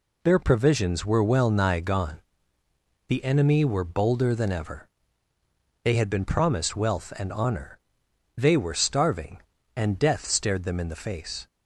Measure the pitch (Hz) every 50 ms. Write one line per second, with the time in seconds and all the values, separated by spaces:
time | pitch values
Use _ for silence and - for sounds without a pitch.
0 | _ _ _ _ _ 165 180 175 - - 131 110 117 151 156 - 101 87 87 82
1 | 90 101 110 113 104 104 127 131 127 113 107 101 98 95 90 85 85 98 95 95
2 | 87 76 76 - _ _ _ _ _ _ _ _ _ _ _ _ _ _ _ _
3 | _ _ 127 131 - 131 135 147 143 147 147 151 151 135 104 95 87 85 85 98
4 | 101 113 123 120 131 123 120 110 113 98 92 82 78 - 73 - - _ _ _
5 | _ _ _ _ _ _ _ _ _ _ _ _ _ _ _ _ _ 120 117 113
6 | 113 101 104 98 95 - - - 160 170 123 82 - - - 98 107 110 98 87
7 | - - - - 98 92 98 107 113 127 113 80 - - - _ _ _ _ _
8 | _ _ _ _ _ _ _ - 120 151 170 143 95 82 80 - - - - 135
9 | 156 165 117 - 80 - - - _ _ _ _ _ _ _ 123 110 104 101 92
10 | 147 151 135 - - - - - - 107 98 92 90 95 90 90 85 82 87 -
11 | - 113 98 80 - - - - - _ _ _ _